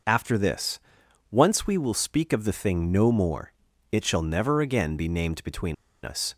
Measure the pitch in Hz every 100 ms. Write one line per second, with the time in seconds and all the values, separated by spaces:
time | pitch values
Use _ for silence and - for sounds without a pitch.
0 | - 117 - 113 98 60 - - _ _
1 | _ _ _ 107 170 220 - 190 131 101
2 | - 147 160 123 107 - 104 87 85 95
3 | 117 117 87 73 - _ _ _ _ 107
4 | - 90 80 85 117 151 143 123 78 78
5 | 82 85 82 80 - - 87 76 _ _
6 | - - -